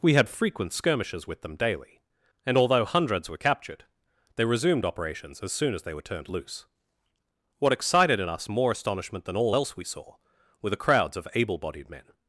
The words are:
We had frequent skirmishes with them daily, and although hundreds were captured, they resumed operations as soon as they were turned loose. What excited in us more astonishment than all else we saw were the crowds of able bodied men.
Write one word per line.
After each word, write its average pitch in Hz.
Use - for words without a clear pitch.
We 160
had 135
frequent 110
skirmishes 110
with -
them -
daily, 95
and 127
although 127
hundreds 117
were 80
captured, -
they 113
resumed 120
operations 78
as 95
soon 139
as 82
they 82
were 76
turned 80
loose. -
What 139
excited 165
in 92
us 85
more 117
astonishment 95
than 92
all 113
else 139
we 90
saw -
were 104
the 101
crowds 110
of 87
able 107
bodied 76
men. -